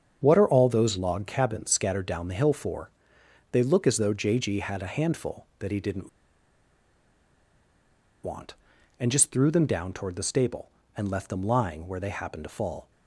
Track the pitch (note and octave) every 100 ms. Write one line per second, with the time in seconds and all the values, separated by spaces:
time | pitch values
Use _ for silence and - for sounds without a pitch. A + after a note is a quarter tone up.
0 | _ _ C3+ F3+ G#3 C3 B2+ A#2 A2+ F#2
1 | F#2 F2+ G2+ - B2+ G#2+ - - G2+ F#2+
2 | F#2 E2+ F2 F#2 D3 C#3 F#2+ - - _
3 | _ _ _ _ _ B2+ B2 - C3 A2+
4 | G#2 G#2+ G#2 A#2+ G#2+ G2+ - G2 F#2+ -
5 | D#3+ D3+ - - _ _ G2 G2+ G2+ F#2+
6 | - _ _ _ _ _ _ _ _ _
7 | _ _ _ _ _ _ _ _ _ _
8 | _ _ F#2 D#2 - - _ _ _ _
9 | A#2+ C3 - B2+ D3 E3+ C#3+ F#2+ F2+ -
10 | G2 F#2 G2 C#3 B2 - - _ _ -
11 | G2+ G2 - F#2+ G2 B2 G2 D#2 F2 F#2
12 | G2 - F2+ D#2 D2+ - G2 D2 - _